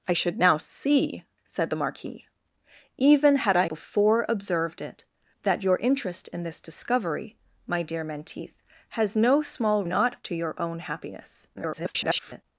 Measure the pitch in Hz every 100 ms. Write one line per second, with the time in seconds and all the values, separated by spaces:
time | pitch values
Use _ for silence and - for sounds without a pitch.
0 | - 175 180 214 180 156 - - 269 294
1 | 165 - _ _ - - 170 156 143 -
2 | - - _ _ _ _ _ - _ -
3 | 277 294 285 277 220 180 190 - - -
4 | 208 226 - 214 - 170 165 - 147 -
5 | - _ _ _ 208 190 190 185 247 277
6 | 185 175 - 175 170 160 - - - 247
7 | 185 147 - _ _ _ - 175 160 165
8 | 156 151 160 - - _ _ - _ -
9 | 208 214 233 285 294 - 220 208 170 180
10 | 240 - - 170 165 - 170 165 160 147
11 | - 190 - - - - 170 151 170 -
12 | 190 - - - _